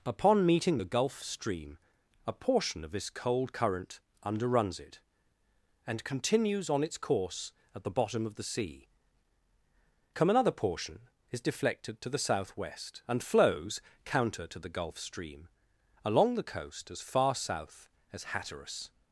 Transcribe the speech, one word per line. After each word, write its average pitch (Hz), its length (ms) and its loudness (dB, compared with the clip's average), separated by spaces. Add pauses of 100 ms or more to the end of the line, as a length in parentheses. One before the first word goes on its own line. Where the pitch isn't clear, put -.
Upon 190 440 6
meeting 170 320 4
the 95 80 -2
Gulf 123 360 0
Stream, 76 560 -6 (480)
a - 60 -2
portion 185 540 0
of 76 60 -10
this 101 180 -4
cold 123 420 -2
current 92 480 -2 (240)
underruns 110 560 2
it, - 220 -18 (840)
and 113 200 -4
continues 202 640 2
on 143 140 4
its - 120 -4
course - 560 -2 (240)
at 95 80 -12
the 107 80 -4
bottom 110 340 0
of 107 120 -6
the 110 80 -8
sea; 78 440 -6 (1300)
come 165 160 4
another 226 220 6
portion - 580 -4 (220)
is 123 80 -6
deflected - 600 -4
to 127 80 -8
the 131 100 -2
southwest, - 880 -4
and 120 160 0
flows, 104 580 2 (220)
counter 113 420 0
to - 140 -12
the 87 100 -10
Gulf 82 300 -6
Stream, 80 480 -10 (560)
along 175 320 4
the 202 80 -2
coast - 480 -10
as 87 100 -10
far 131 320 2
south - 560 -6 (220)
as 95 140 -12
Hatteras. - 680 -8 (200)